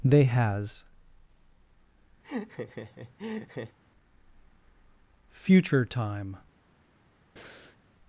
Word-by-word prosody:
They 145 Hz, +1 st, +8 dB
has. 115 Hz, -5 st, 0 dB, 4.5 s
Future 185 Hz, -, +5 dB
Time. 100 Hz, -3 st, -6 dB
120 Hz, 30 wpm, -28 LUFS, 100-140 Hz, 4.5 s, They